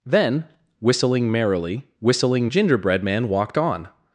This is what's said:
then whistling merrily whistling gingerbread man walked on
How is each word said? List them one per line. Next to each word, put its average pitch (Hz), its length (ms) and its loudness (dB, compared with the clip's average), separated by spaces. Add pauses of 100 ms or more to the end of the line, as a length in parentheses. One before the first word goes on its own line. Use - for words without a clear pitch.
then 151 400 0 (340)
whistling 123 520 2
merrily 98 520 0 (160)
whistling 123 520 0
gingerbread 113 580 0
man 104 240 -2
walked 98 300 -2
on 104 320 -4 (260)